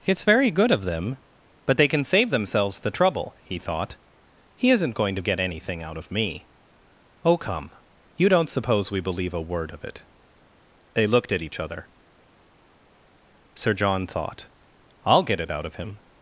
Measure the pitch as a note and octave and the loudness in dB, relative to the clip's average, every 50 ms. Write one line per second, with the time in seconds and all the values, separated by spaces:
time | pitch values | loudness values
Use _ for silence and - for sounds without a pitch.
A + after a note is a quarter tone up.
0 | _ - F#3+ - - G#3 G#3+ B3 C#4 A#3 D#3 F3+ G#3 B3 F#3+ G#2+ F#2+ F2+ E2+ D#2+ | _ 0 -2 2 4 4 4 6 4 2 4 2 4 4 2 0 0 -2 -2 -2
1 | E2+ G#2+ C3+ - _ _ _ _ _ _ _ _ _ - C3+ B2 D3 C3+ - D3 | -2 -4 -6 -8 _ _ _ _ _ _ _ _ _ 0 4 4 4 4 4 0
2 | C3+ - - G3 A#3+ A#3 D3+ A#2 G#2 - - A2 G2+ G2+ - - - G#2+ - - | 0 2 2 2 2 2 0 -2 -2 0 2 2 2 0 -2 -4 -6 -6 0 2
3 | F3+ F#3+ D3+ G2 - - - _ _ - F#2 E2+ - - D#2+ D#2+ F#2 - - _ | 2 2 2 -2 -8 -8 -10 _ _ -10 -8 -8 -4 -4 -2 -2 -4 -6 -8 _
4 | _ _ _ _ _ _ _ _ _ _ _ _ - B3+ C4 G#3+ B2 A#2 A2 - | _ _ _ _ _ _ _ _ _ _ _ _ 4 4 4 4 2 -2 0 0
5 | A2 G2 G2 G2 F2 G2+ F#2+ F2 F#2 F#2 F2 D#2 - - F2+ E2 D#2+ D#2+ D#2+ D#2+ | 0 0 0 -2 0 0 0 0 0 -4 -4 -6 -8 -8 -8 -8 -8 -10 -10 -10
6 | - - F#2 G#2+ A2+ F#2 C#2+ - - _ _ _ _ _ _ _ _ _ _ _ | -10 -6 -4 -4 -2 -4 -6 -10 -16 _ _ _ _ _ _ _ _ _ _ _
7 | _ _ _ _ - E3 F3 E3+ - - F2+ D#2 D2+ - - - _ _ _ _ | _ _ _ _ 2 2 2 2 0 -6 -6 -6 -8 -12 -18 -20 _ _ _ _
8 | _ _ _ - E3+ G3+ F#3+ E3+ E3 D#3+ - C3+ A2 B2+ A2+ G#2 G2 - G2+ G2 | _ _ _ 0 2 4 4 4 2 0 -2 -4 0 2 2 2 2 0 -4 -4
9 | F2 F#2+ F2+ F2+ F2+ F2 E2+ E2+ D#2+ E2 F2 E2+ D#2+ D2+ D#2 - - G2+ - - | -2 -2 -4 -2 -4 -4 -4 -6 -6 -4 -4 -6 -6 -6 -10 -12 -14 -14 -14 -16
10 | - _ _ _ _ _ _ _ _ _ _ _ _ _ _ _ _ _ _ A#2 | -20 _ _ _ _ _ _ _ _ _ _ _ _ _ _ _ _ _ _ 0
11 | A2 G#2 A#2 B2 - - G#2 F2 E2 D#2 - - E2 D#2+ E2 F2 - _ _ _ | 2 4 2 2 2 0 -4 -4 -4 -8 -8 -8 -8 -8 -8 -12 -14 _ _ _
12 | _ _ _ _ _ _ _ _ _ _ _ _ _ _ _ _ _ _ _ _ | _ _ _ _ _ _ _ _ _ _ _ _ _ _ _ _ _ _ _ _
13 | _ _ _ _ _ _ _ _ _ _ _ - - A#2 G#2 F#2+ G2+ G2 F#2+ F#2 | _ _ _ _ _ _ _ _ _ _ _ -2 0 0 2 2 2 0 2 0
14 | F#2 - - E2+ D2+ - - - - - _ _ _ _ _ _ _ _ _ _ | -2 -4 -4 -4 -4 -4 -8 -12 -20 -20 _ _ _ _ _ _ _ _ _ _
15 | - - B2 E3+ F3 - G#2 E2+ E2 D#2 D#2 D2+ D2+ E2 - - E2+ E2+ G2 G#2 | 2 4 4 4 4 2 -2 -2 -2 -6 -6 -6 -6 -8 -8 -10 -12 -12 -12 -16
16 | _ _ _ _ | _ _ _ _